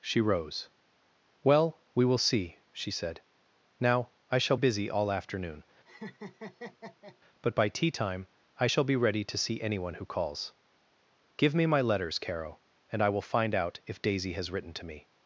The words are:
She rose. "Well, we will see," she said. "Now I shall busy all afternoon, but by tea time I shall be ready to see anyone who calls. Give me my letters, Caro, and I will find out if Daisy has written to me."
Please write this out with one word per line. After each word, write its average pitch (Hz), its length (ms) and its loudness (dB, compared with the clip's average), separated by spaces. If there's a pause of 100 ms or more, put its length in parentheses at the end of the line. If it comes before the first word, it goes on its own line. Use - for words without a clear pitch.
She - 180 0
rose. 92 500 0 (720)
"Well, 151 360 6 (140)
we 123 120 6
will 127 120 4
see," 98 400 0 (140)
she - 200 -8
said. 82 300 -6 (580)
"Now 123 300 2 (220)
I 131 80 2
shall 127 180 2
busy 113 340 2
all 104 220 0
afternoon, 90 540 -6 (1800)
but 117 140 -2
by 107 140 2
tea 160 240 -2
time 95 340 -4 (320)
I 127 80 2
shall 139 180 2
be 135 120 2
ready 107 280 2
to - 140 -6
see 113 240 -4
anyone 95 340 -4
who 95 100 -10
calls. - 480 -6 (840)
Give 147 160 4
me 165 140 4
my 147 160 4
letters, 95 340 0
Caro, 82 420 -6 (320)
and 107 120 0
I 104 60 4
will 101 120 0
find 113 320 0
out 87 320 -2
if - 160 -10
Daisy 95 320 0
has 85 160 -6
written 87 240 -8
to - 120 -10
me." 78 220 -14 (180)